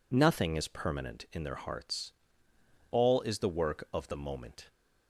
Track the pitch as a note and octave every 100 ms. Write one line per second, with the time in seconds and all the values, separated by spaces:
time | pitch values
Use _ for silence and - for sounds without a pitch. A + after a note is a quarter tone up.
0 | _ B2+ D#3 - E2+ D#2+ - - F2+ C#2+
1 | B1+ A1+ - F2 D2 - - B1 - -
2 | - _ _ _ _ _ _ _ _ A#2+
3 | B2 B2+ - G#2 G#2 E2 D#2+ D2 - E2+
4 | - D2 C#2+ C2+ A#1 - - _ _ _